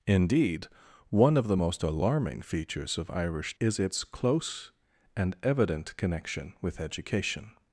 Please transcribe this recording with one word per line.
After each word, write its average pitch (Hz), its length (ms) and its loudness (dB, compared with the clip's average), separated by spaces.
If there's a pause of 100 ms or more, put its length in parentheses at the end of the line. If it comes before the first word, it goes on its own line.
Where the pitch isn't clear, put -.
Indeed, 95 600 4 (420)
one 135 280 6
of 120 100 2
the 101 100 4
most 85 280 0
alarming 80 580 0
features 73 560 -6
of 82 120 -6
Irish 85 520 -4
is 110 180 0
its 95 260 -2
close - 680 -2 (440)
and 95 280 -2
evident 104 540 0
connection 82 640 -4
with 87 200 -4
education. 92 680 -6 (220)